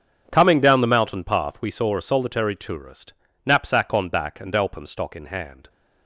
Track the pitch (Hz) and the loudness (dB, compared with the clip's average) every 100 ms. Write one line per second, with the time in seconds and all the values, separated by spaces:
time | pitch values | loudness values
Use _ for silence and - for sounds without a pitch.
0 | _ _ _ - 180 156 139 131 120 120 | _ _ _ 4 6 6 6 6 4 2
1 | 107 98 90 101 73 - 107 - 113 98 | 2 -4 -2 -2 -2 -6 -8 -4 -2 -2
2 | - 135 123 120 107 101 - 80 67 65 | 0 -2 -2 -4 -4 -4 -8 -10 -12 -20
3 | - _ _ _ - 143 - 120 - 107 | -20 _ _ _ 0 0 2 -2 0 -2
4 | 92 87 73 - 95 104 98 - 73 - | -2 -4 -6 -12 -4 -2 -2 -6 -14 -10
5 | 80 - 73 92 76 65 - _ _ _ | -10 -10 -10 -10 -10 -16 -20 _ _ _